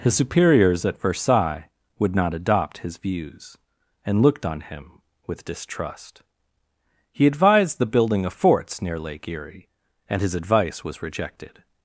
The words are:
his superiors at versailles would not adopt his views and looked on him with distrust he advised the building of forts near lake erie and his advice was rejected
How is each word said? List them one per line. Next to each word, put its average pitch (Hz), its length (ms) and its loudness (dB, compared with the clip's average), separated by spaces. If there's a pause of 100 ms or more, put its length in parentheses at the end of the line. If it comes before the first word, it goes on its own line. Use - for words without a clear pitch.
his 120 160 2
superiors 127 680 4
at 95 160 -4
versailles 90 640 0 (340)
would 95 160 0
not 87 180 0
adopt 87 460 -2
his 87 200 -10
views 82 580 -10 (500)
and 104 160 2
looked 143 240 2
on 78 140 -6
him 73 400 -18 (260)
with - 220 -10
distrust - 760 -12 (920)
he 143 120 2
advised 180 520 2
the 123 80 0
building 110 400 2
of 90 80 -6
forts 117 480 0
near 82 180 -4
lake 76 260 -10
erie 80 440 -12 (400)
and 101 100 -2
his 95 140 -2
advice 90 500 -2
was 76 180 -10
rejected - 600 -12 (200)